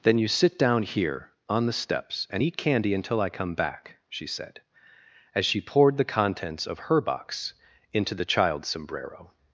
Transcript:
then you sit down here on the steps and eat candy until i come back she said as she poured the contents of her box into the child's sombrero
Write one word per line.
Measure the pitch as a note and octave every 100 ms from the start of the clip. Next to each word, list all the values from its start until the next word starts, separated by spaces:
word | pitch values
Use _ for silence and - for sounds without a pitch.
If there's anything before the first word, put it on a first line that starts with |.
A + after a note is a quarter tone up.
then | A2+ A2+
you | A2
sit | - F3+ -
down | C3 A#2+
here | G#2 G#2+ E2 C2+ - _ -
on | G#2+
the | A#2+
steps | A2+ - C2+ - - -
and | F#2+
eat | D3+ -
candy | D#3 B2+ G#2
until | G2 F#2+ A2+
i | F#2+
come | - F2+
back | E2 D#2+ - - - _
she | - D#2+
said | - - - _ _ - - _ - _
as | G#2 F#2+
she | G#2
poured | - C#3 C#3 C#3
the |
contents | C3 A2 G2+ F#2 E2 D#2+ -
of | E2+
her | - D#3+
box | - C2 - - - - _ _ _
into | G#2+ G2
the | F#2+
child's | F2 - F2+ D2 -
sombrero | E2 D2 C#2 B1+ - F2 _ _